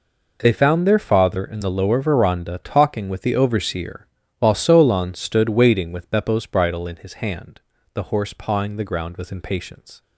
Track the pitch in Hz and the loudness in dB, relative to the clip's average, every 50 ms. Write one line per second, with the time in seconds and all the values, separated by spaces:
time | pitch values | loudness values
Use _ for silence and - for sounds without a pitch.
0 | _ _ _ _ _ _ _ _ - 120 113 - 139 143 160 170 175 190 214 208 | _ _ _ _ _ _ _ _ 0 0 2 4 2 2 2 2 2 2 2 0
1 | - - 104 95 92 92 - 95 98 - 107 107 104 98 92 95 95 98 113 131 | 2 2 4 4 4 4 0 -4 -8 -8 -8 -6 -4 -4 -2 0 0 0 0 0
2 | 135 156 151 127 107 92 87 87 85 85 87 90 _ - - 143 147 143 - 117 | 0 0 2 2 2 2 0 -2 -6 -8 -10 -10 _ 0 2 2 2 2 0 -8
3 | 101 95 95 92 - 127 110 127 135 127 117 104 - - - 92 82 - - - | -6 -6 -8 -4 -4 -2 0 2 0 2 0 -2 -2 -4 -6 -8 -8 -10 -12 -16
4 | _ _ _ _ _ _ _ _ 120 110 101 - - - 170 170 156 127 101 92 | _ _ _ _ _ _ _ _ 2 2 2 2 2 6 6 6 6 6 4 0
5 | 90 90 92 - - - - 113 110 110 104 113 123 123 110 92 85 82 87 90 | -2 -4 -8 -10 -12 -2 0 0 0 2 2 4 4 4 4 2 -2 -6 -8 -10
6 | - _ - 107 - - 110 110 - - - 98 87 87 87 85 87 85 85 - | -6 _ -4 -2 -2 -2 -2 -2 -4 -2 0 0 0 0 0 -4 -6 -8 -10 -12
7 | - - - - - 104 87 82 - - - - _ _ _ _ _ _ _ 110 | -16 -18 -12 -8 -6 -6 -6 -8 -12 -18 -20 -20 _ _ _ _ _ _ _ -8
8 | 92 - - 104 104 - - - - - 104 101 101 104 104 104 107 98 95 82 | -6 -2 -2 -2 -2 -4 -10 -10 -4 -2 -2 -2 -2 -4 -6 -8 -6 -4 -4 -6
9 | 82 85 85 - 87 - 98 92 - - 98 90 - - - - _ - - _ | -6 -6 -10 -12 -10 -10 -10 -12 -6 -6 -6 -6 -6 -10 -18 -20 _ -20 -20 _
10 | _ _ _ | _ _ _